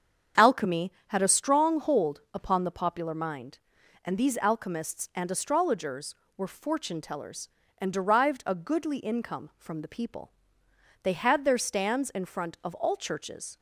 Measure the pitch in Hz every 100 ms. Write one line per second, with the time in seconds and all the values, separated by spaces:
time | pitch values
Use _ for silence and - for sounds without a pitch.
0 | _ _ _ - 226 - 202 170 180 _
1 | _ 196 190 - - 285 320 320 - 269
2 | 156 143 _ 196 - 185 180 - 175 170
3 | 165 160 160 143 123 - _ _ _ _
4 | - 185 269 233 208 226 196 165 160 -
5 | - - 180 185 - 302 359 202 151 131
6 | - - _ - 190 - - 311 - 165
7 | - 147 101 - - _ _ _ 190 190
8 | 190 220 285 262 - 185 165 330 311 285
9 | 214 233 226 139 151 _ - 160 151 -
10 | 233 - - _ _ _ _ _ _ _
11 | 190 175 247 294 277 247 - 202 196 254
12 | 269 196 180 - 170 - 180 175 - 392
13 | - 151 - - - -